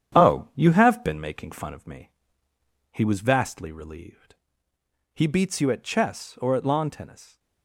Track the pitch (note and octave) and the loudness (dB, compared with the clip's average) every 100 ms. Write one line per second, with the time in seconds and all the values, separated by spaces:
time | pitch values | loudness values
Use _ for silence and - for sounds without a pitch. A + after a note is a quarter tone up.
0 | _ E3+ F3 C#2 - - D#3+ E3+ A#3+ A#3+ | _ 6 6 4 -8 2 4 6 6 4
1 | - D2+ D2+ D#2 D#2+ - D#2 D2 - C2+ | -4 -6 -10 -10 -14 -10 -12 -12 -16 -18
2 | - _ _ _ _ _ _ _ _ - | -20 _ _ _ _ _ _ _ _ -2
3 | G#2+ G2+ G#2+ C3 A2 - D#2+ D#2+ D#2 D#2+ | 0 0 0 0 -2 -10 -14 -14 -14 -16
4 | E2+ _ _ _ _ _ _ _ _ _ | -18 _ _ _ _ _ _ _ _ _
5 | _ - D#3 F3+ F#3 - C#3 A2+ - - | _ -4 0 0 -2 -2 -2 -2 -4 -2
6 | E3+ - - - B2+ C3 C3+ D3+ D3+ - | -2 -6 -18 -6 -2 -2 0 -2 -2 -8
7 | - A2 - _ _ _ | -16 -18 -20 _ _ _